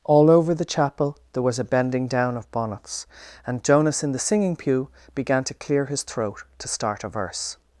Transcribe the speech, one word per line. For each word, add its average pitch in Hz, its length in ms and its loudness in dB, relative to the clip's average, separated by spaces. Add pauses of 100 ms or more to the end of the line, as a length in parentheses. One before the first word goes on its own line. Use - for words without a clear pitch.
All 151 280 8
over 165 240 6
the 165 100 -4
chapel 143 540 -2 (140)
there 127 100 -2
was 123 160 0
a 123 40 -2
bending 127 440 0
down 123 280 0
of 113 160 -12
bonnets, - 540 -6 (400)
and 123 180 -6
Jonas 147 380 4
in 143 120 -2
the 123 120 -4
singing 202 300 0
pew 135 340 -2 (240)
began 131 300 0
to 131 100 -8
clear 143 320 -2
his 139 160 -6
throat 107 420 -6 (140)
to - 100 -14
start - 360 -4
a 107 60 -8
verse. - 480 -8 (220)